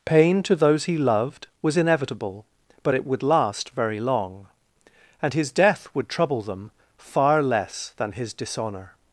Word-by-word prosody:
Pain 165 +4 +5
to 195 - +3
those 150 -3 +4
he 175 -2 -1
loved 125 -1 0
was 155 +2 0
inevitable, 135 - 0 0.4
but 140 -3 +2
it 130 - -1
would 130 -1 -3
last 140 -8 +1
very 110 -4 -3
long; 100 -6 -3 0.7
and - - -1
his 155 -3 -1
death 205 +2 +4
would 135 -3 -4
trouble 155 -8 0
them 105 0 -11 0.3
far 145 +2 +2
less 130 -3 -2
than 105 - -4
his 115 -1 -7
dishonour. 100 -5 -7
135 Hz, 160 wpm, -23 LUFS, 110-155 Hz, 0.7 s, Pain